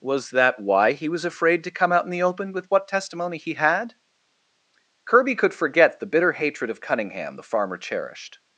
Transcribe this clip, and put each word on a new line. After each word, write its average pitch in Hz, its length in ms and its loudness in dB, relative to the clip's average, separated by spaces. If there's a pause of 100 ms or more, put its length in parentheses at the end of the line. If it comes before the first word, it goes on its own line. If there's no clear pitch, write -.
Was 135 300 -4
that 127 280 4
why 98 340 4
he 147 140 -6
was 160 160 -6
afraid 170 400 0
to 175 80 -10
come 180 200 0
out 175 140 2
in - 40 -8
the 180 140 -2
open 185 280 -2
with 185 180 -8
what 196 180 2
testimony 175 500 -6
he 156 160 -8
had? 165 400 0 (1120)
Kirby 254 300 4
could 196 180 0
forget 160 460 4
the 113 60 -8
bitter 165 280 2
hatred 143 360 -4
of 107 120 -8
Cunningham 95 560 -6
the - 80 -16
farmer 98 340 -2
cherished. - 640 -10 (180)